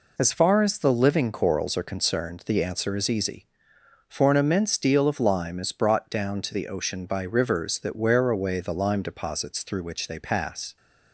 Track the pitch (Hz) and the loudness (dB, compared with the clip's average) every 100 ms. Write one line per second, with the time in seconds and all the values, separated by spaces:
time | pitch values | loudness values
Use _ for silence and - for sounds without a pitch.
0 | _ - 135 - 170 208 208 - 143 117 | _ -2 -2 4 4 6 2 2 2 6
1 | 131 160 120 - 92 76 82 - 85 95 | 4 4 0 2 2 2 0 -4 -4 -4
2 | - 90 85 87 - 107 87 87 - 101 | -2 -2 -4 -8 -2 0 0 -4 -4 -4
3 | 98 113 - 98 _ _ _ _ _ _ | -2 -2 -4 -8 _ _ _ _ _ _
4 | _ - 139 143 143 180 214 - 135 139 | _ 2 4 6 4 2 2 0 2 4
5 | 143 143 113 95 85 90 92 - 107 110 | 2 2 2 2 -2 -6 -8 0 2 2
6 | - 110 101 101 - 107 - 95 - 92 | 0 -4 -4 -4 -4 -4 -4 -6 -6 -6
7 | 92 98 92 113 123 90 82 - - - | -4 -4 0 0 0 0 -2 -4 -6 -2
8 | 110 120 127 104 95 92 87 85 98 101 | 2 4 2 0 0 -2 -4 -2 0 0
9 | 90 - 82 76 73 - - 98 85 82 | -4 -6 -8 -6 -8 -10 -6 -6 -6 -8
10 | - 80 - 104 76 - - - _ _ | -8 -10 -2 -2 -2 -8 -14 -16 _ _
11 | _ | _